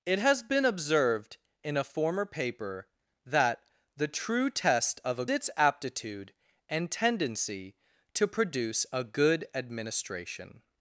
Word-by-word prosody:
It 185 +2 +2
has 275 +3 +5
been 275 +2 +2
observed 150 - +2 0.3
in 145 -1 -3
a 140 - +2
former 165 +8 -1
paper, 100 - -6 0.4
that - - +3 0.3
"the 150 +1 -1
true 235 - 0
test 120 - +3
of 125 0 -3
a 125 - -2
its 280 0 +1
aptitude 120 -9 0 0.4
and 160 +2 -2
tendency 110 - -1 0.4
to 210 - +3
produce 135 - 0
a 130 0 -1
good 145 +8 +2
administration." 115 -7 -6
145 Hz, 130 wpm, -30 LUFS, -, 0.4 s, has